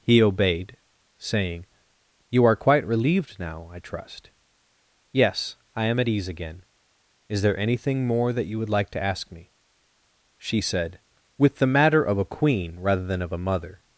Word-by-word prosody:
He 120 0 +6
obeyed, 95 -4 +1 0.4
saying, 90 -4 -3 0.6
"You 125 0 +4
are 115 -1 +7
quite 140 +6 +4
relieved 140 - 0
now, 85 -1 -10
I 90 - -14
trust?" - - -13 0.8
"Yes, - - +1 0.2
I 110 - -1
am 115 +2 0
at 125 - +1
ease 105 -5 -1
again. 85 0 -10 0.6
Is 105 -2 -3
there 105 -2 +2
anything 125 +5 -1
more 120 +1 +1
that 120 -1 -3
you 110 +2 -6
would 110 -1 -4
like 100 -2 0
to - - -5
ask 95 -1 -4
me?" 85 -1 -20 0.9
she 110 -1 -2
said, 85 -4 -3 0.4
with 145 0 +4
the 135 - +4
matter 150 +3 +5
of 100 -1 -1
a 100 - 0
queen 95 - -1
rather 95 0 0
than 95 -1 -3
of 90 - -6
a 85 - -4
mother. 95 0 -5
100 Hz, 170 wpm, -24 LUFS, 90-120 Hz, 0.9 s, are